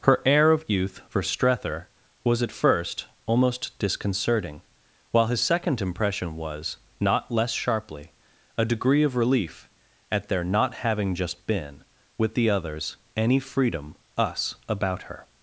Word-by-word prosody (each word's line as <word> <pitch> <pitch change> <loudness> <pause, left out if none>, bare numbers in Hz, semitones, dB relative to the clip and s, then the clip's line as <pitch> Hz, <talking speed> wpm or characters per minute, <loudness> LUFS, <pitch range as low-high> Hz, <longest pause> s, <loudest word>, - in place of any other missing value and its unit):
Her 135 - +6
air 150 +4 +7
of 160 0 +2
youth, 95 -2 -1
for - - -1
Strether, 125 -3 0 0.3
was 120 0 +2
at 120 - 0
first 85 0 +1 0.2
almost 125 +2 +1
disconcerting, 100 -4 -1 0.5
while 115 -1 +5
his 120 0 0
second 170 -8 +2
impression 95 -2 -2
was, 80 -1 -6 0.2
not - - +1
less 115 +1 +1
sharply, 105 -10 -3 0.4
a 115 - +3
degree 130 +6 +3
of 135 -4 +1
relief 120 - 0 0.4
at 105 -1 -1
there 90 -3 0
not 110 +7 +2
having 105 -5 -1
just 90 0 -5
been, 75 -10 -4 0.3
with 110 0 0
the 115 -3 +3
others, 80 -6 -2 0.2
any 120 +5 +4
freedom 120 - -2 0.2
us - - 0
about 95 -3 -2
her. - - -14
110 Hz, 145 wpm, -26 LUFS, 90-125 Hz, 0.5 s, air